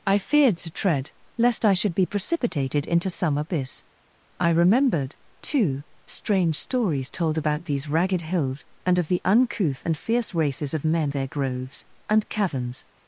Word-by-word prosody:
I 195 Hz, 0 st, +4 dB
feared 255 Hz, -, +3 dB
to 165 Hz, -1 st, -5 dB
tread, 155 Hz, -7 st, -1 dB, 0.3 s
lest 240 Hz, 0 st, +2 dB
I 205 Hz, -3 st, +5 dB
should 185 Hz, 0 st, +1 dB
be 185 Hz, +1 st, +2 dB
precipitated 185 Hz, -, -1 dB
into 170 Hz, +2 st, +1 dB
some 160 Hz, -5 st, +1 dB
abyss. 150 Hz, -3 st, -3 dB, 0.6 s
I 170 Hz, -, +3 dB
remembered, 170 Hz, -, +3 dB, 0.3 s
too, 165 Hz, -, +1 dB, 0.2 s
strange 180 Hz, -6 st, +2 dB
stories 160 Hz, -, 0 dB
told 160 Hz, -2 st, 0 dB
about 155 Hz, +1 st, -1 dB
these 145 Hz, -2 st, -2 dB
Ragged 175 Hz, +4 st, +1 dB
Hills, 155 Hz, -5 st, -2 dB, 0.2 s
and 180 Hz, 0 st, +2 dB
of 175 Hz, -3 st, 0 dB
the 180 Hz, -, +1 dB
uncouth 195 Hz, -, +2 dB
and 165 Hz, -2 st, -1 dB
fierce 230 Hz, -3 st, 0 dB
races 150 Hz, -2 st, 0 dB
of 155 Hz, 0 st, -3 dB
men 155 Hz, -3 st, +1 dB
their 140 Hz, -1 st, -2 dB
groves 130 Hz, -2 st, -4 dB, 0.2 s
and 215 Hz, 0 st, +2 dB
caverns. 135 Hz, -12 st, -2 dB
170 Hz, 160 wpm, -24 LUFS, 145-195 Hz, 0.6 s, I